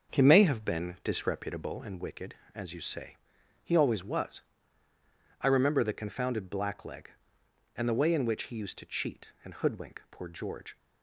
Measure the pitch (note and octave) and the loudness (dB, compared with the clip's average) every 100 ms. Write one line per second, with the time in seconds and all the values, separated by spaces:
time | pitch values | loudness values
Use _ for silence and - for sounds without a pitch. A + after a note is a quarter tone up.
0 | _ - C3+ F3 F#3 A#2 A2 E2 F2 F2+ | _ 6 8 10 8 2 -2 -2 -2 -4
1 | - F2 - E2 - E2 D#2 G2 A2+ F#2 | -4 -2 -2 -2 -4 -6 -6 -6 -8 -6
2 | F2 - G2+ - - G#2+ F#2 F2 - - | -8 -8 -12 -14 -16 -10 -10 -8 -6 -6
3 | C#2+ - _ _ _ _ - E3+ C#3 G#2+ | -10 -18 _ _ _ _ 2 4 4 2
4 | G2 D#3 - - _ _ _ _ _ _ | -2 -4 -4 -10 _ _ _ _ _ _
5 | _ _ _ _ C3+ C3+ C3+ D3 G#2+ G#2 | _ _ _ _ 2 4 4 2 0 -2
6 | G#2+ - B2+ A2+ F#2 G2 G2+ - F2 C#2 | -6 -4 -2 -2 -4 -2 -2 -4 -10 -12
7 | - - _ _ _ _ _ - A#2+ A#2 | -16 -20 _ _ _ _ _ -4 -2 2
8 | D#3 E3 A#2+ A2 - A#2 G2+ - - - | 2 2 0 -2 -4 -6 -6 -8 -8 -6
9 | - - - _ - - D3+ G2+ D2+ - | -6 -8 -20 _ -16 -2 -2 -2 -12 -14
10 | _ - F2 F2 G#2 C#2 - - _ _ | _ -10 -10 -6 -8 -8 -12 -20 _ _